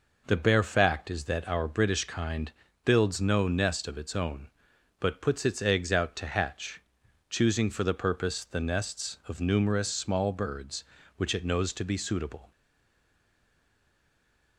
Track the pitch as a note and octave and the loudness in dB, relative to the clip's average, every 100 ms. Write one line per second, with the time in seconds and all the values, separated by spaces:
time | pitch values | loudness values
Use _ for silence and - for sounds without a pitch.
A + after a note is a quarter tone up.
0 | _ _ - F2+ A2 A2 G#2+ G#2+ F#2+ D2 | _ _ 0 2 6 4 4 4 4 4
1 | - F2 D2+ E2+ E2+ F2 D#2+ D2+ G#2+ F#2 | -4 -8 -4 -4 -2 -2 -2 2 2 2
2 | - - D#2+ D#2+ D#2 _ _ _ - A#2+ | -2 -6 -4 -4 -6 _ _ _ 4 4
3 | G#2+ F2+ G2 G#2 F#2+ F2 F#2+ F2 - C#2+ | 4 2 2 2 2 2 2 0 -8 -10
4 | D2+ G2+ E2+ C#2+ C#2+ _ _ _ _ _ | -6 -4 -4 -4 -14 _ _ _ _ _
5 | F#2 - - B2+ B2+ - G#2 F#2+ E2+ F2+ | -2 0 -2 0 -2 0 2 2 2 2
6 | E2+ - E2+ - D2 - - - _ _ | 2 -6 -4 -2 -2 -6 -14 -14 _ _
7 | _ _ _ - A#2 G#2 G#2+ - F#2+ F2+ | _ _ _ 2 2 4 -2 0 -2 0
8 | F#2+ F2 F#2 - - F2 E2 F2+ - - | -2 0 -4 -4 -6 -4 0 -2 -2 -8
9 | - - - E2 F2+ G#2 G#2 G2+ G2+ - | -10 -10 -12 -4 2 4 4 0 -2 -4
10 | - F#2 G2+ F#2 F#2+ C#2 C2+ - - - | -2 0 0 -2 -6 -6 -10 -12 -14 -20
11 | - _ F#2 F2+ F2 F2 F#2 - F#2+ G2 | -20 _ -4 -2 0 0 0 -4 -4 -4
12 | - F#2+ D2 D2 - _ _ _ _ _ | -2 -4 -4 -10 -18 _ _ _ _ _
13 | _ _ _ _ _ _ _ _ _ _ | _ _ _ _ _ _ _ _ _ _
14 | _ _ _ _ _ | _ _ _ _ _